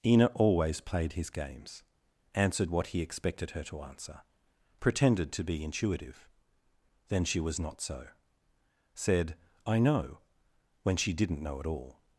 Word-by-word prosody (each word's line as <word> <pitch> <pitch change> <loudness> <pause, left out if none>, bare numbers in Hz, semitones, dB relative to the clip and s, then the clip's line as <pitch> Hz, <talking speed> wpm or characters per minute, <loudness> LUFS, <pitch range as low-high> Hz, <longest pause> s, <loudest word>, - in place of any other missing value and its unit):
Ina 115 +1 +9
always 85 -8 +4
played 80 -2 -2
his 85 -2 -5
games, 65 -5 -10 0.5
answered 100 -1 +2
what 85 +1 0
he 90 - -2
expected 80 -1 -4
her - - -7
to - - -10
answer, - - -13 0.6
pretended 115 - +4
to - - -3
be 80 -3 -4
intuitive 75 -1 -4 0.8
then 90 -3 +2
she 85 - +1
was 80 -1 -2
not - - -7
so, - - -6 0.9
said 85 -3 +1 0.3
"I 110 +1 +3
know" 145 +4 +3 0.6
when 95 - +3
she 95 +2 +2
didn't 85 -4 -1
know 75 -3 -6
at 70 - -9
all. 70 -5 -7
85 Hz, 150 wpm, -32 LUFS, 80-100 Hz, 0.9 s, Ina